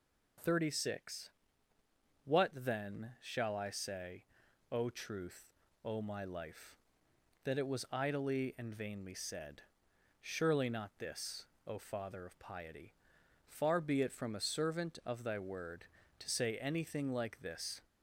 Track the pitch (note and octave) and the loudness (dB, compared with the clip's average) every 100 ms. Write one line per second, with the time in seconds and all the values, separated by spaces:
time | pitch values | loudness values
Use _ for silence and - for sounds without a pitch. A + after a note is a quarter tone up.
0 | _ _ _ - - E3 D#3 - B2+ - | _ _ _ -2 4 4 4 2 0 -2
1 | - - - _ _ _ _ _ _ _ | -6 -10 -12 _ _ _ _ _ _ _
2 | _ _ C3+ D#3+ F#3+ C#3 B2+ A2 G2+ G#2 | _ _ 4 6 6 2 0 0 -2 -6
3 | A2+ B2+ - - A2 G#2 G2+ - - F#2+ | -8 -10 -4 0 2 2 -2 -2 -4 -4
4 | F2+ F#2+ _ - - _ _ A#2+ A#2+ - | -4 -8 _ -20 -20 _ _ 0 0 -2
5 | - G2+ F2+ - - _ _ _ A2+ A2 | -6 -4 -6 -10 -20 _ _ _ -4 -2
6 | G#2+ G2+ F#2+ F2 D#2+ - - - _ _ | -2 -4 -4 -4 -6 -10 -18 -20 _ _
7 | _ _ _ _ - C3+ C3+ B2+ - B2+ | _ _ _ _ 0 2 2 0 0 0
8 | C#3+ C#3+ C#3 C3+ C3 - A#2 G#2 G#2 G2+ | 2 2 2 4 2 -2 -6 -4 -4 -4
9 | F#2+ F#2 - F#2 D2 D2 - _ _ _ | -6 -6 -4 -4 -8 -12 -20 _ _ _
10 | _ _ - - D#3+ D3 B2+ A#2 G#2 _ | _ _ -6 4 6 6 4 0 -4 _
11 | D#2+ - - - - _ - G#2+ - G#2 | -6 -4 -6 -8 -12 _ -6 -6 -4 -4
12 | G2 F#2+ F2+ - - F2+ E2 D2+ F2 _ | -2 -6 -10 -12 -8 -8 -6 -10 -14 _
13 | - - - _ - - D3+ F3 D3+ C#3 | -20 -20 -20 _ -20 2 4 4 4 4
14 | C3 - A#2+ G#2 - - D#3+ D#3+ E3+ - | 4 2 -2 0 0 2 2 2 -2 -4
15 | - A#2+ A#2 G#2 F#2+ F#2+ E2+ E2+ - - | -4 -2 0 0 -2 -4 -6 -8 -14 -20
16 | - _ - - A#2 A2 C#3 E3 D#3 D3+ | -20 _ -2 2 2 2 0 0 0 0
17 | C#3 B2 A2+ - F2+ D#2+ - - - _ | 0 2 0 -2 -6 -4 -6 -6 -12 _